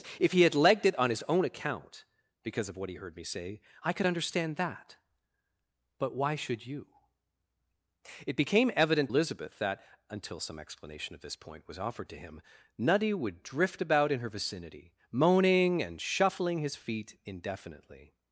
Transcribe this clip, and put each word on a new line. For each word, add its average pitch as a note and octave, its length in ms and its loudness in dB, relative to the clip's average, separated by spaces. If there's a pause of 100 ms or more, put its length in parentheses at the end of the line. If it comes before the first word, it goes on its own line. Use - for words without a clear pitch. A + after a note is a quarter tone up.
(180)
If F3 120 4
he F3+ 100 6
had D#3 140 6
legged F#3+ 300 6
it F#3 140 4
on B2 100 4
his A2 140 0
own E3+ 220 2
account, - 600 -8 (380)
because G#2+ 260 -4
of F2+ 80 -12
what F#2+ 120 -6
he F2+ 60 -10
heard F2 200 -12
me E2+ 80 -12
say, F#2+ 380 -8 (220)
I E3+ 100 -2
could G3 140 0
understand E3 500 -2
that. - 420 -8 (1000)
But C3+ 180 -2
why C#3+ 200 0
should A#2 300 -6
you' C3 220 -10 (1400)
It C#3 120 -2
became G#3+ 380 4
evident D3+ 360 4
Elizabeth B2 540 0
that, G2 200 0 (300)
until F#2+ 300 -8
some D#2+ 180 -8
explanation D2+ 560 -12
of E2 60 -18
this - 160 -10
point D#2 320 -16
was E2+ 100 -12
offered G2 300 -6
to D#2+ 100 -14
him, D#2+ 240 -16 (340)
Nutty G3+ 380 2
would A2 300 -6
drift E3 360 -2
about D3+ 300 2
in C#3 80 0
her A#2 100 -6
vicinity, E2+ 680 -10 (180)
moaning F3+ 680 4
and F2 200 -6
shuffling F3 580 0
his D3 160 -4
feet - 500 -6
indefinitely. E2+ 920 -10 (180)